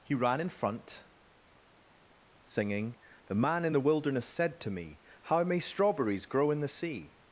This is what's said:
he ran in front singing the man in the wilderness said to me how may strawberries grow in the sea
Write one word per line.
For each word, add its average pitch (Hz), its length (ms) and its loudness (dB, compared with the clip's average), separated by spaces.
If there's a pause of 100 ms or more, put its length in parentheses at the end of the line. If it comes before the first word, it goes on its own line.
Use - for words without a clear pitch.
he - 140 -4
ran 123 260 2
in 175 80 -4
front - 540 -6 (1400)
singing 104 560 -2 (280)
the 95 100 -4
man 156 280 2
in 151 120 0
the 139 120 2
wilderness 147 400 2
said 170 360 0
to - 80 -4
me 85 320 -8 (220)
how 170 200 2
may 175 160 2
strawberries 143 680 2
grow 143 240 2
in 151 120 -2
the 139 80 -2
sea 156 500 -4 (120)